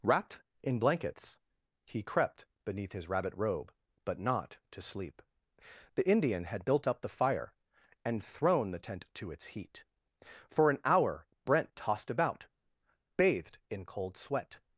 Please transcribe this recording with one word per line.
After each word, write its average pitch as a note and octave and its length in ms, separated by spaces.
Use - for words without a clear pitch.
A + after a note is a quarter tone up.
Wrapped C3+ 380
in B2+ 160
blankets C3+ 600
he - 160
crept - 460
beneath G2 260
his F2 160
rabbit F#2 280
robe F#2+ 360
but F#2 140
not G#2 400
to - 100
sleep. F#2 400
The - 160
Indian C3 360
had G2 220
built C3+ 220
up B2 140
the - 80
fire A#2+ 480
and A#2 180
thrown D3 480
the F2 80
tent - 360
to - 160
its - 160
heat. - 380
For D3+ 220
an C3+ 120
hour B2+ 440
Brent D3+ 320
tossed - 340
about, B2+ 380
bathed D3+ 440
in F#2+ 160
cold F#2+ 300
sweat. - 420